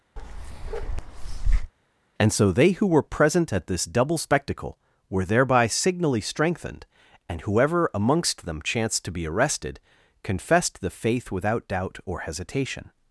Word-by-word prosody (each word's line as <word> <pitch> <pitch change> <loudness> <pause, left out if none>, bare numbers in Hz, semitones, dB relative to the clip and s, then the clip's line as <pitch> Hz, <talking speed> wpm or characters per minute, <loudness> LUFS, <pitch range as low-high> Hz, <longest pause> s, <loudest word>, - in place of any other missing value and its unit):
And 105 +1 +4
so 105 -3 +4
they 175 - +6
who 200 +3 0
were 155 -7 +5
present 155 -1 +2
at 95 - -3
this 90 -4 -1
double 125 - +1
spectacle 145 -2 -2 0.3
were 95 -1 -2
thereby 125 +3 +4
signally 155 - +1
strengthened, 155 - -3 0.4
and 85 - -8
whoever 145 +11 +2
amongst 135 +12 +1
them 80 -2 -8
chanced 110 +2 0
to 100 - -7
be 85 -2 -6
arrested 80 - -1 0.4
confessed 165 - +1
the - - -4
faith 115 0 -3
without 105 +4 -2
doubt 95 -1 -5
or - - -7
hesitation. 130 +8 -6
120 Hz, 135 wpm, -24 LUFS, 95-155 Hz, 0.4 s, they